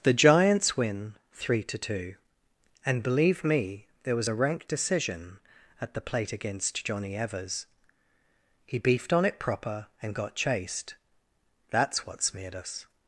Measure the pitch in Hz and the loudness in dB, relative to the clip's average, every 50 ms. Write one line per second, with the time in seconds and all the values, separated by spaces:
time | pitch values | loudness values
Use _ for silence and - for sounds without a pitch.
0 | - 139 127 120 143 151 151 170 185 202 208 196 - - - - 120 110 101 101 | 4 4 4 8 8 10 10 10 8 6 4 4 2 0 0 0 -2 -2 -2 -6
1 | 104 110 104 _ _ _ _ - - - 123 110 98 - - 110 - - 107 95 | -8 -10 -12 _ _ _ _ -10 -2 0 0 0 0 -4 -8 -8 -6 -6 -6 -6
2 | 90 92 95 _ _ _ _ _ _ _ _ _ _ _ _ _ _ 139 127 123 | -6 -10 -14 _ _ _ _ _ _ _ _ _ _ _ _ _ _ -2 -2 -2
3 | 107 131 127 143 160 180 180 - - 151 156 143 101 92 98 101 - _ _ _ | 0 0 2 4 4 4 2 2 0 0 2 2 0 -4 -8 -12 -16 _ _ _
4 | _ 131 120 117 110 117 110 110 131 143 165 160 - - 156 143 - - 190 170 | _ -2 -2 0 0 -2 0 0 0 0 0 -4 -4 -6 -4 -4 -2 0 0 0
5 | - - 90 82 85 90 95 - _ _ - - - _ _ _ 117 - _ - | 0 -4 -6 -8 -12 -14 -16 -20 _ _ -20 -20 -20 _ _ _ -10 -8 _ -8
6 | - - - 120 107 - - 104 - 107 98 98 - - - - - - 110 101 | -6 -2 -2 -2 -2 -2 -6 -6 -6 -6 -6 -4 -6 -4 -4 -4 -6 -4 -4 -4
7 | 101 98 98 104 117 107 - 92 95 92 - - - _ _ _ _ _ _ _ | -4 -4 -4 -4 -4 -4 -4 -8 -6 -6 -8 -8 -10 _ _ _ _ _ _ _
8 | _ _ _ _ _ _ _ _ _ _ _ _ _ - - 120 - 131 123 123 | _ _ _ _ _ _ _ _ _ _ _ _ _ -6 -6 2 4 4 4 4
9 | - - 170 170 185 196 - - - - 104 - - 117 107 107 104 _ _ _ | 2 2 4 4 4 2 0 -2 -2 -2 -2 -2 -4 -6 -6 -6 -10 _ _ _
10 | - 110 101 107 104 104 _ - - 143 127 98 92 - - - - - - _ | -8 -6 -4 -4 -6 -6 _ -2 0 0 0 0 -2 -6 -10 -10 -10 -12 -18 _
11 | _ _ _ _ _ _ _ _ _ _ _ _ _ _ - 113 135 - - - | _ _ _ _ _ _ _ _ _ _ _ _ _ _ 2 2 2 2 -2 -8
12 | - - - - - - - 98 95 92 92 92 90 - - - - _ _ _ | -8 -8 -6 -4 -4 -4 -4 -6 -10 -10 -10 -10 -12 -10 -12 -12 -16 _ _ _
13 | _ | _